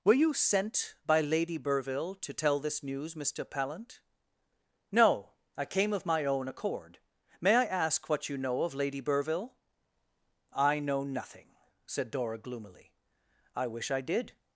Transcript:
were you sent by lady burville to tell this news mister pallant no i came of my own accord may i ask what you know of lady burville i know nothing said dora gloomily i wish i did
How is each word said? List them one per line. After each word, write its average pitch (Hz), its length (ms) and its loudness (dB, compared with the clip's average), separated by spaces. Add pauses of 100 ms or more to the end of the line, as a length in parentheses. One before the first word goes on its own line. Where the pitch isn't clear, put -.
were 214 120 8
you 302 180 4
sent - 600 0 (100)
by 160 160 4
lady 160 380 0
burville 139 600 -2
to - 120 -8
tell 147 260 2
this 147 220 -4
news 143 340 -6
mister 143 300 -4
pallant 147 560 -8 (920)
no 190 420 4 (220)
i 143 100 -2
came 208 280 0
of 190 140 -4
my 160 180 0
own 135 220 0
accord 131 500 -6 (420)
may 196 160 4
i 247 100 4
ask 175 440 -2
what 147 180 0
you 143 80 -4
know 131 280 0
of 165 100 -2
lady 139 260 -2
burville 143 540 0 (1000)
i 143 280 2
know 139 240 0
nothing - 520 -8 (300)
said 127 240 -4
dora 113 300 -4
gloomily 107 540 -10 (640)
i 127 120 -2
wish 113 240 -6
i 135 100 0
did 170 320 -2 (220)